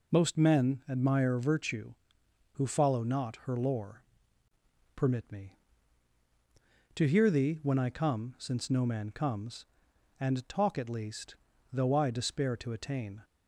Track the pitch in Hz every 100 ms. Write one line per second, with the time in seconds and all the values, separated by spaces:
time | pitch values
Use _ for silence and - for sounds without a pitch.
0 | _ 165 165 - 156 151 127 135 - 127
1 | 131 135 127 123 127 156 - 110 117 120
2 | _ _ _ _ _ - 135 - 143 127
3 | 113 139 120 - - 123 131 123 101 -
4 | _ _ _ _ _ _ _ _ _ -
5 | 143 120 - 104 98 _ _ _ _ _
6 | _ _ _ _ _ _ _ _ _ -
7 | 151 185 220 147 135 160 139 131 127 -
8 | 160 113 120 - - 123 - 131 120 113
9 | 104 - 151 107 113 - - _ _ _
10 | _ _ 131 131 - - 202 - 117 117
11 | 107 - - - _ _ _ 127 127 143
12 | 143 117 - - 135 117 120 113 - 135
13 | 104 104 - _